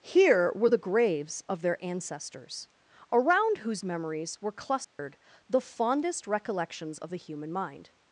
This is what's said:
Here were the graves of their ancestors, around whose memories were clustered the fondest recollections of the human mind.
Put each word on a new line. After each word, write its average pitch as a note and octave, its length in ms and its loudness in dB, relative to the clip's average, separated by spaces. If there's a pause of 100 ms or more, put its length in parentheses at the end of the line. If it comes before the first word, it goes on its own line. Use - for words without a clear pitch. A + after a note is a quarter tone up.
Here B3 540 6
were A3 160 4
the A#3 80 6
graves F3+ 720 0
of F3 120 -4
their F3 220 0
ancestors, E3+ 840 -10 (420)
around F4+ 480 4
whose G#3+ 240 -4
memories E3 580 -6
were G#3 120 -6
clustered - 640 -6 (320)
the B3+ 100 4
fondest C#4 680 -2
recollections F3+ 720 -4
of E3 120 -10
the F3+ 60 -6
human D#3 360 -10
mind. E3+ 380 -6 (220)